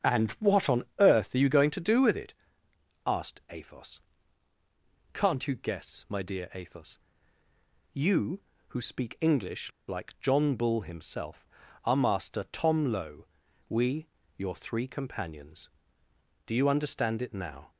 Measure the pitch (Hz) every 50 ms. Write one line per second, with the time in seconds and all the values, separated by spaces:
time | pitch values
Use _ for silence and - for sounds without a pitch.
0 | - 127 123 113 113 107 - _ 214 202 190 196 - - 127 123 - _ _ -
1 | 202 185 131 110 104 - - 127 139 139 139 143 143 151 - - 165 - 226 254
2 | 269 240 160 82 65 - - _ _ _ _ _ _ _ _ _ _ _ _ _
3 | _ - 113 85 80 - - - _ - - 82 78 - 73 65 - - - -
4 | _ _ _ _ _ _ _ _ _ _ _ _ _ _ _ _ _ _ _ _
5 | _ _ _ - - 190 151 127 - - 131 104 - 110 101 85 - - - -
6 | - _ 104 98 95 87 95 92 90 - - 92 90 - - 82 - - - _
7 | _ _ _ _ _ _ _ _ _ _ _ _ _ _ _ _ _ _ _ 135
8 | 143 185 202 147 104 110 175 196 _ _ _ _ _ _ - 123 - - - -
9 | 127 110 - _ 160 165 156 127 101 92 - - - - _ _ _ - 95 90
10 | - - - _ - 131 131 147 151 147 135 120 120 117 117 113 92 87 85 82
11 | - - - - 85 78 - - _ _ _ - - - - - - 117 127 143
12 | 127 113 101 95 - - - 104 95 _ - - - 160 160 156 151 131 110 95
13 | 82 76 76 73 - _ _ _ _ _ _ _ _ _ 110 113 123 123 135 156
14 | 156 _ _ _ _ _ _ - 98 92 90 - - - - 113 123 127 - -
15 | 139 127 - - 92 82 78 76 71 71 78 - - - _ _ _ _ _ _
16 | _ _ _ _ _ _ _ _ _ - 113 123 135 139 139 147 151 143 - -
17 | 127 110 113 110 123 - - 98 90 80 69 69 73 - _